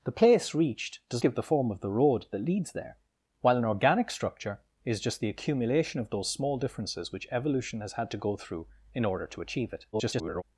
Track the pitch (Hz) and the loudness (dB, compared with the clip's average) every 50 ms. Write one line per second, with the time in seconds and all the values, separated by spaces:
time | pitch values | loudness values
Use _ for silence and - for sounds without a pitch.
0 | _ - - - 220 240 240 196 - - - 151 165 143 110 - - - - - | _ -6 4 6 8 8 8 6 4 0 2 2 2 2 2 -4 -8 -10 -12 -16
1 | _ _ - 120 - 143 127 - 110 - 160 143 131 117 98 98 - 101 98 113 | _ _ -2 2 2 2 2 2 0 2 2 2 2 0 -2 -2 -4 -2 2 4
2 | 143 147 123 104 - _ - 98 110 160 185 208 160 - - - - - - _ | 4 4 4 2 -2 _ -6 -4 -2 0 0 0 -2 -4 -8 -10 -10 -10 -16 _
3 | _ _ _ _ _ _ _ _ - 123 123 123 117 110 107 98 127 135 175 233 | _ _ _ _ _ _ _ _ 4 4 4 6 4 2 2 4 4 4 4 4
4 | 233 - - - - 95 - - - 107 104 - _ _ _ _ _ 123 113 101 | 0 -2 -4 -4 -4 -4 -4 -6 -8 -8 -8 -8 _ _ _ _ _ -2 -2 0
5 | - 123 - - - 107 98 - - - 147 131 117 113 131 160 156 - - 135 | -2 -4 -2 -2 -4 -4 -4 -4 -4 -2 0 0 0 2 2 2 0 0 -4 -6
6 | 113 - - 101 95 - - - 135 143 139 127 139 127 - - 104 - - 95 | -6 -4 -4 -4 -2 -4 -4 -2 -2 -2 -2 -2 -4 -4 -4 -6 -8 -8 -6 -8
7 | 87 - - 95 - - 131 120 135 151 135 131 120 - - 113 104 101 - - | -8 -8 -8 -10 -8 -4 -4 -2 0 0 0 0 -2 -4 -8 -8 -8 -6 -6 -6
8 | 117 110 - 104 - 104 101 - - - 95 82 82 - - _ _ - - 131 | -6 -6 -6 -2 -2 -2 -2 -2 -6 -8 -8 -8 -8 -12 -18 _ _ -10 -4 -2
9 | 113 101 92 87 80 - - - 85 - - 143 117 104 - - - _ - - | 0 0 0 -2 -6 -8 -8 -10 -10 -6 -4 -4 -4 -4 -6 -14 -14 _ -4 -2
10 | - 107 - 127 - 80 78 87 - _ _ | -2 0 -2 -2 -4 -4 -6 -8 -8 _ _